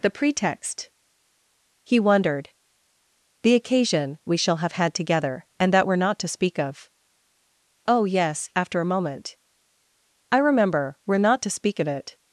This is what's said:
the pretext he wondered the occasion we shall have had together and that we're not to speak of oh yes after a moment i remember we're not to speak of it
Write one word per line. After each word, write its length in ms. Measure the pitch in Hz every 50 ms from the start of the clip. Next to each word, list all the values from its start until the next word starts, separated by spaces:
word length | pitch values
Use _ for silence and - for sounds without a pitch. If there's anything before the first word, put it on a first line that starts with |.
the 80 | - 202
pretext 800 | _ - 285 294 285 - 214 170 - - - - - - - _ _ _ _ _ _ _ _ _ _ _ _ _ _ _ _ _ _ _ _
he 160 | - 247 233
wondered 500 | 202 208 202 202 185 160 143 139 143 - _ _ _ _ _ _ _ _ _ _ _ _ _ _ _ _ _ _ -
the 120 | 226 240
occasion 640 | 240 - - 262 254 247 - - 156 143 135 147 - _
we 100 | - 170
shall 200 | 170 - - 170
have 160 | 156 170 170 -
had 200 | - 175 170 -
together 520 | - 165 160 170 160 147 135 131 175 - _ _ _
and 120 | 185 185
that 160 | 185 190 190
we're 100 | 190 185
not 240 | 180 180 196 208 -
to 80 | -
speak 300 | 170 - _ 202 180 _ -
of 300 | 147 139 143 - - _ _ _ _ _ _ _ _ _ _ _ _ _ _ _ _ _ _ _ _
oh 180 | - 240 240 214
yes 440 | 190 185 185 175 156 151 - - - _
after 260 | 180 180 - - 175
a 40 | 165
moment 520 | 180 185 190 180 151 139 - - - - _ _ _ _ _ _ _ _ _ _ _ _ _ _ _ _ _ _ _
i 60 | 240
remember 600 | 262 285 294 285 240 208 190 170 147 139 135 139 _ _
we're 120 | - 196
not 240 | 196 202 214 247 254 -
to 60 | 202
speak 300 | - - - 208 - -
of 80 | 160
it 300 | 151 143 135 - - - _ _ _